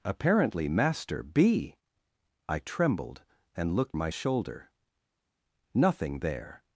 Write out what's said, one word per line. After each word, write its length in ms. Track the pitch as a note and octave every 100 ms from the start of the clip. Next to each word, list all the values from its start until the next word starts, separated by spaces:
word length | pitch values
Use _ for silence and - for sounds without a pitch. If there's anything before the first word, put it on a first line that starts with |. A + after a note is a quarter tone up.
Apparently 640 | G2+ F#2+ D#3+ A3 C3 F2+ D2+
Master 560 | E2+ D3+ D#3 - C#2
B.! 520 | D2 C#3+ G#3 G3+ C#2+ - _ _ _ _ _ _ -
I 100 | D#2
trembled 640 | - - E3+ G2 - - _ _ _
and 200 | - E2+
looked 220 | F#2 C3
my 160 | D#2 D#2+
shoulder; 640 | - C3+ C3 F2+ A#1 - _ _ _ _ _ _ _ _ _ _
nothing 460 | A#2 F#3 - D2 C#2
there. 440 | D#2+ C2 - - _